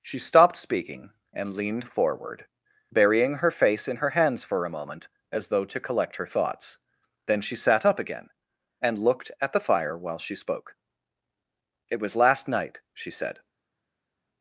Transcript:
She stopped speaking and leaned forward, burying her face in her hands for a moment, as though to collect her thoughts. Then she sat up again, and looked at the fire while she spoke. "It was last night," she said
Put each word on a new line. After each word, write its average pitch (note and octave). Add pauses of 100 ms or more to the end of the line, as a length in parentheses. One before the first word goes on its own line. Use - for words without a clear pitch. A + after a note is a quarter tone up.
She -
stopped E3+
speaking D#2+ (220)
and G2+
leaned G#2
forward, C#2 (460)
burying A2+
her E3+
face G#2+
in B2
her C#3+
hands D3
for F2+
a F2
moment, D2+ (240)
as G#2+
though G2+
to A2+
collect A2
her F2+
thoughts. - (480)
Then G#2
she A2
sat A2+
up G3+
again, - (520)
and A#2
looked A#2+
at C#3
the G3+
fire E2
while E2+
she -
spoke. - (1120)
"It A#2
was G#2
last B2
night," G2+ (140)
she -
said - (1000)